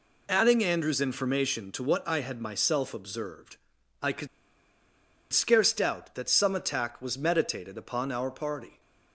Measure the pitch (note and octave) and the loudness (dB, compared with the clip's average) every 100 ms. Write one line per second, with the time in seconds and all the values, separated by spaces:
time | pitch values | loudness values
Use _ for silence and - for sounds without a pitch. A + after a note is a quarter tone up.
0 | _ _ - F#3+ A3+ A#3+ F#3+ E3+ D3+ C3 | _ _ -2 4 6 6 4 2 2 2
1 | C3+ B2 B2+ C#3 C3+ - G2 - B2+ F#3 | 0 0 0 2 2 -2 -6 -4 0 0
2 | - D#3+ B2+ B2 A2+ G#2 - D3 C3 G#2 | 0 -2 -2 -6 -6 -2 0 0 0 -6
3 | G2 A2+ G2+ D2 C2 - _ _ _ _ | -8 -8 -8 -10 -18 -20 _ _ _ _
4 | C#3 C#3 D3 _ _ _ _ _ _ _ | -4 -4 -8 _ _ _ _ _ _ _
5 | _ _ _ - - A#3 F#3 - E3+ F#2+ | _ _ _ -2 4 6 6 2 -2 -2
6 | - - B2 - G3 F#3+ - C3+ A#2+ - | -8 -8 0 2 2 0 -2 -2 -4 -6
7 | B2+ B2+ D#3 E3+ - G#2 F2+ G2+ - B2 | -8 -2 2 2 0 -4 -8 -12 -4 -4
8 | C3+ B2 C3 C3 D3+ D3 - - _ _ | -2 -2 -4 -4 -6 -6 -10 -20 _ _
9 | _ | _